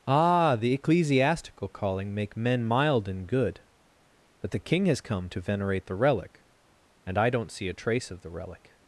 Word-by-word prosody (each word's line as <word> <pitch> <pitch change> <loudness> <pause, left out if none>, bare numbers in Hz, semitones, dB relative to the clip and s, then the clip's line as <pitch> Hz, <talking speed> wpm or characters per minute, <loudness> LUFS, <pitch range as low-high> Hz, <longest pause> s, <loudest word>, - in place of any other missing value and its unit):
Ah, 160 +2 +5
the 120 +2 0
ecclesiastical 145 - +2
calling 95 0 -5
make 105 0 -5
men 120 +2 0
mild 120 -1 +2
and 95 -1 -8
good. 125 +5 -1 0.8
But - - -8
the - - -3
king 175 +5 +1
has 155 - +2
come 90 -5 -6
to 95 - -7
venerate 100 0 -3
the 95 - -6
relic, - - 0 0.6
and 95 +2 -7
I 110 +3 +4
don't 125 -3 -2
see 100 - -7
a 90 - -5
trace 115 +1 -3
of 90 -1 -13
the - - -15
relic. 80 0 -14
115 Hz, 185 wpm, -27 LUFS, 95-135 Hz, 0.8 s, Ah